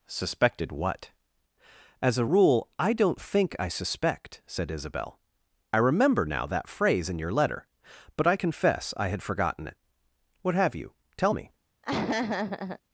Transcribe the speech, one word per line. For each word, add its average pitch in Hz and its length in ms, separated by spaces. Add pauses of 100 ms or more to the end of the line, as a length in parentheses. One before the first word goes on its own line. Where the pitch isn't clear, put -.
"Suspected - 640
what? 80 400 (880)
As 123 160
a 120 80
rule 147 460 (100)
I 185 140
don't 214 280
think - 380
I 90 100
suspect," - 760
said 78 240
Isabel. 73 480 (540)
"I 110 60
remember 151 460
now 69 220
that 87 220
phrase 104 400
in 85 100
your 82 140
letter, 117 340 (500)
but 151 100
I 185 100
confess 170 600
I 101 120
had 95 140
forgotten 87 440
it. - 100 (680)
What 180 120
have 175 200
you 60 180 (240)
tell 190 180
me?" - 220 (1400)